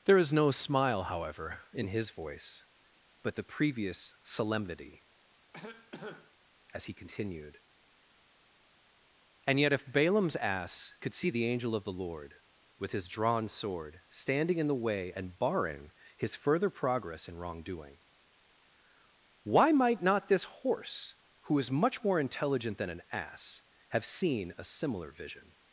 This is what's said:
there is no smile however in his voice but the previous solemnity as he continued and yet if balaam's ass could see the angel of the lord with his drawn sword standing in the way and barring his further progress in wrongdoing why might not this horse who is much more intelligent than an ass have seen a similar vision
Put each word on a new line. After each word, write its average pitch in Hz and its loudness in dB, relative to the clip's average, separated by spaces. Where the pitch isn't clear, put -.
there 196 10
is 156 6
no 151 6
smile 131 2
however 80 -6
in 110 -4
his 110 -2
voice - -10
but 104 -4
the 107 -4
previous 117 -2
solemnity 90 -4
as - -6
he - -8
continued 82 -10
and 135 4
yet 143 4
if 131 -2
balaam's 165 4
ass 95 -4
could - -6
see - 0
the 117 0
angel 120 0
of 101 -2
the 101 -4
lord 85 -8
with 95 -4
his 92 -2
drawn 110 2
sword 85 -6
standing 160 0
in 156 2
the 147 2
way 107 0
and 92 -8
barring 87 -2
his - -2
further 170 2
progress 107 -2
in 85 -12
wrongdoing 82 -8
why 180 6
might 240 4
not 190 2
this 190 4
horse - -6
who 147 2
is 120 0
much 165 2
more 190 4
intelligent 127 -2
than 95 -2
an 85 -10
ass - -8
have 113 0
seen 113 0
a 90 -10
similar 92 -4
vision - -14